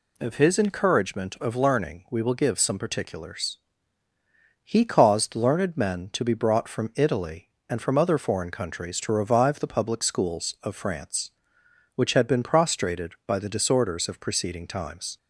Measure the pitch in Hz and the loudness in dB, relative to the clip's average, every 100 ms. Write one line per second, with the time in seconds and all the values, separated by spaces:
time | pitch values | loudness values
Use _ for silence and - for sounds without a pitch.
0 | _ _ 123 - 151 190 208 - 196 143 | _ _ -8 4 4 4 0 2 2 4
1 | 92 101 95 - 131 123 139 127 80 80 | 2 -6 -8 -6 -4 2 2 2 -2 -10
2 | _ 117 113 123 143 92 - 98 113 - | _ -2 -2 0 0 0 -2 -2 -4 -6
3 | 92 80 82 - - - _ _ _ _ | -6 -10 -12 -8 -8 -10 _ _ _ _
4 | _ _ _ _ _ _ _ 214 233 - | _ _ _ _ _ _ _ 0 4 6
5 | 117 104 - 117 120 165 190 160 101 90 | 6 6 0 0 2 2 -2 0 -2 -2
6 | 92 - 120 113 113 110 - - 110 - | -8 -4 -2 0 2 2 0 -6 -6 0
7 | 151 120 82 82 _ _ _ 117 - 139 | 0 0 -4 -10 _ _ _ -4 0 2
8 | 170 151 - 95 87 - 87 - 87 87 | 2 0 0 -2 -4 -6 -8 -6 -8 -6
9 | - 107 101 120 135 147 147 - 107 113 | -2 -2 4 4 4 2 -2 -2 -2 -2
10 | - - 90 82 - - 110 - 104 78 | -2 0 -2 -2 -8 -6 -10 -6 -6 -6
11 | - - - _ _ _ _ _ _ - | -8 -10 -10 _ _ _ _ _ _ -2
12 | 123 135 117 123 120 160 165 - 92 87 | 2 4 4 2 4 4 4 0 -2 -2
13 | 82 - - 101 101 104 - 131 110 85 | -8 -12 -4 -4 -2 -4 2 2 2 -2
14 | - 92 - - 90 87 85 98 78 87 | -6 -6 -4 -4 -4 -8 -8 -8 -8 -10
15 | - - | -14 -14